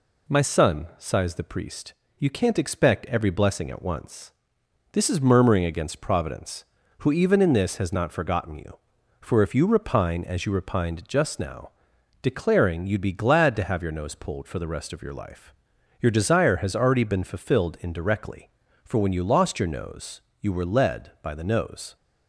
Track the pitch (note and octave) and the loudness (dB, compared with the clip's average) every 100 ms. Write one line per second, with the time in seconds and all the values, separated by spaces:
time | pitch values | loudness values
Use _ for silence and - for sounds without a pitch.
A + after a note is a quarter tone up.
0 | _ _ _ C#3+ C#3 - B2+ D2+ D#2 - | _ _ _ 0 2 4 4 4 -8 -14
1 | - G2+ F2+ - - F2+ F2 - - _ | -2 0 0 -4 -8 -8 -8 -12 -16 _
2 | _ _ C#3 - A#3+ A3 C#3 - D3 G2+ | _ _ -4 0 0 0 -4 2 2 2
3 | - A#2 G#2 F2 G2+ - C#2 - F2+ D#2+ | -2 0 0 2 0 0 -8 -6 -6 -6
4 | - - - _ _ _ _ _ _ G3+ | -8 -20 -20 _ _ _ _ _ _ -2
5 | G#3+ F#3+ C3 B2 B2 G2+ F2 D#2+ D#2 - | 0 2 6 8 8 6 2 -2 -6 -8
6 | - F#2 D#2 B1 - - _ _ _ _ | -2 -2 -2 -8 -12 -16 _ _ _ _
7 | D3 E3 F3+ G3+ F#3 A#2+ F2+ - F#2 F#2+ | 0 2 4 4 6 4 2 -2 -2 -2
8 | E2 - E2+ F2 - D2+ - - _ _ | -4 -6 -2 -4 -4 -14 -16 -20 _ _
9 | _ _ - A2+ G2+ B2 F#3 A3+ - A2+ | _ _ 0 2 4 2 2 2 2 0
10 | F2 F2 - F2+ - G2 - F#2+ E2+ E2 | 0 -2 -4 -4 -2 -4 -2 -4 -2 -6
11 | - C3 D3+ - C#2 B1 - _ _ _ | -4 -2 -2 -6 -10 -10 -18 _ _ _
12 | _ _ C3 - - G#3 G#2 E2 F#2+ G2+ | _ _ -6 -2 2 4 4 0 -2 -2
13 | F#2+ F2 A2 D#3+ D#3 G#2+ F2+ F2+ E2 D#2 | -2 -2 2 4 4 0 -4 -4 -4 -6
14 | D2+ - - C#2+ C#2 F#2+ E2 D#2 - D2+ | -8 -10 -10 -10 -8 -8 -6 -6 -8 -12
15 | C#2 C2+ G1+ - - _ _ _ _ _ | -10 -12 -14 -18 -20 _ _ _ _ _
16 | A#2+ G#2+ G2+ F3 D#3+ F2+ G2 G#2+ B2+ B2+ | 2 2 2 4 4 2 -2 0 2 2
17 | A2+ G2 F2+ G2 - C3 E2+ - F2 E2+ | 0 -2 -4 -10 0 2 2 -4 -8 -4
18 | E2+ G#2+ - - - _ _ _ _ A2+ | -2 -2 -4 -16 -20 _ _ _ _ 0
19 | G2 F2+ F2+ D3 F#3 - F2+ C2 G1+ - | 2 0 2 2 2 -2 -4 -4 -10 -14
20 | - - _ _ G2+ F2+ F2 A#2 A2+ A#1 | -16 -18 _ _ -4 -2 0 2 0 -2
21 | - _ D#2 D2+ E2+ A2+ C2+ - - _ | -14 _ -10 -8 -2 -2 -2 -10 -18 _
22 | _ _ | _ _